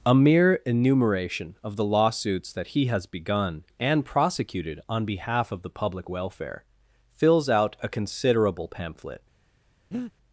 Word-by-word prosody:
A 125 +1 +6
mere 165 +7 +7
enumeration 120 -9 +1
of 105 -1 -8
the 110 0 -1
lawsuits 105 -3 +1
that - - -7
he 140 -2 +1
has 100 -7 -2
begun 95 -2 -4
and 145 +4 +2
prosecuted 95 - -2
on 115 -1 -2
behalf 115 +3 -3
of 100 -3 -7
the - - -11
public 95 -4 -6
welfare 90 +1 -8 0.5
fills 160 -2 +4
out 105 -2 +3
a - - -3
considerable 105 -2 0
pamphlet. - - -11
110 Hz, 135 wpm, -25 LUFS, 95-130 Hz, 0.5 s, mere